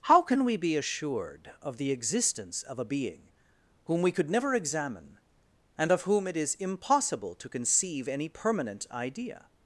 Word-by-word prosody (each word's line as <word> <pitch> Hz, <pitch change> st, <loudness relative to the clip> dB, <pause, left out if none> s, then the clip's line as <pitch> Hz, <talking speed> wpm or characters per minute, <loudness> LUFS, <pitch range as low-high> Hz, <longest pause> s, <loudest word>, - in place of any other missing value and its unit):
How 340 Hz, +2 st, +9 dB
can 265 Hz, -4 st, +3 dB
we 235 Hz, -3 st, +2 dB
be 170 Hz, -5 st, 0 dB
assured 145 Hz, 0 st, -4 dB
of 140 Hz, -5 st, -8 dB
the 140 Hz, -1 st, -2 dB
existence 120 Hz, -, 0 dB
of 135 Hz, -1 st, -11 dB
a 125 Hz, -, -3 dB
being, 140 Hz, +3 st, -5 dB, 0.6 s
whom 165 Hz, +1 st, 0 dB
we 180 Hz, 0 st, +4 dB
could 175 Hz, -2 st, -1 dB
never 250 Hz, +4 st, +2 dB
examine, 145 Hz, -, -3 dB, 0.6 s
and 155 Hz, +3 st, +2 dB
of 180 Hz, -1 st, +4 dB
whom 205 Hz, +1 st, +2 dB
it 180 Hz, -3 st, -4 dB
is 150 Hz, -3 st, +1 dB
impossible 260 Hz, +10 st, 0 dB
to -, -, -14 dB
conceive 135 Hz, +3 st, +2 dB
any 145 Hz, +3 st, -3 dB
permanent 165 Hz, -, -3 dB
idea? 130 Hz, -, -8 dB
165 Hz, 170 wpm, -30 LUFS, 135-215 Hz, 0.6 s, How